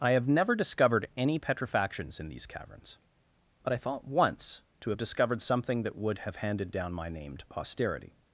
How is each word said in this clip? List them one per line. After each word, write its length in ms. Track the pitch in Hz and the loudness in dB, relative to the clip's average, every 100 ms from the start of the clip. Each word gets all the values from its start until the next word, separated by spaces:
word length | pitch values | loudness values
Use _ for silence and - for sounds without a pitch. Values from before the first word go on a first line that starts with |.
I 80 | 123 | 6
have 160 | 127 123 | 4 6
never 280 | 151 196 | 4 6
discovered 520 | 233 196 - 127 113 - | 2 0 4 6 6 0
any 220 | - 131 156 | 0 0 0
petrifactions 800 | - 131 127 113 98 - 73 - | -2 -2 0 0 0 -4 -8 -8
in 80 | 78 | -8
these 200 | 62 - | -8 -10
caverns, 500 | - - 50 - - _ _ _ _ _ _ | -12 -14 -16 -18 -20 _ _ _ _ _ _
but 100 | - | -4
I 60 | 123 | -2
thought 320 | - 135 135 | -2 -6 -2
once 540 | 143 117 - - - _ _ | 2 2 2 -8 -8 _ _
to 120 | - | -4
have 80 | 104 | -2
discovered 440 | 113 - 120 117 | -2 2 2 2
something 400 | - 123 123 120 | 0 0 2 -2
that 140 | 107 | -2
would 240 | - 107 101 | -2 -2 -2
have 160 | - | -6
handed 340 | - 107 101 92 | -4 -2 -2 -2
down 240 | 95 90 | -2 -4
my 160 | 87 82 | -4 -6
name 300 | 80 73 67 | -8 -10 -12
to 80 | |
posterity. 720 | - - - - 113 69 50 _ _ | -10 -8 -6 -2 -2 -2 -10 _ _